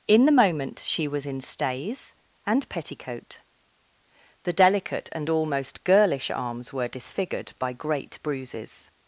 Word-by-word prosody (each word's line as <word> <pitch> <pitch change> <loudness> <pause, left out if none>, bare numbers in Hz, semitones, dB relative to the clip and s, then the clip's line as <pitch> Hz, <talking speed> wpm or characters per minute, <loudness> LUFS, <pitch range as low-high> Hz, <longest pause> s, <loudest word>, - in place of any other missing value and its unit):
In 220 +5 +8
the 305 - +7
moment 185 - +4
she 155 -3 +1
was 145 -1 -3
in 135 -1 -5
stays 135 - -2 0.3
and 225 +7 +2
petticoat. - - -7 1.0
The 175 - -1
delicate 190 +2 +4
and 155 -1 -4
almost 145 -4 -1
girlish 185 -7 +5
arms 120 0 -4
were 125 -2 -1
disfigured 130 +10 -5
by 130 -1 -2
great 150 +2 -4
bruises. 130 -6 -5
150 Hz, 130 wpm, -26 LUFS, 130-190 Hz, 1.0 s, In